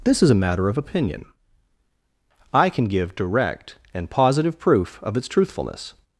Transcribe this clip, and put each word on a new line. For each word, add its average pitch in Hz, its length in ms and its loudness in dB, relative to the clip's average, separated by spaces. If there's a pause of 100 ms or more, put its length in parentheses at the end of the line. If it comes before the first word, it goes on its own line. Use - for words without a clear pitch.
This 254 200 2
is 156 80 6
a 120 60 6
matter 92 340 2
of 110 80 -2
opinion. 147 480 -6 (1300)
I 165 160 4
can 139 160 -2
give 95 320 -2
direct 98 640 -4 (160)
and 87 160 -8
positive 147 500 0
proof 110 420 2
of 107 140 -6
its 120 120 -6
truthfulness. - 680 -4 (260)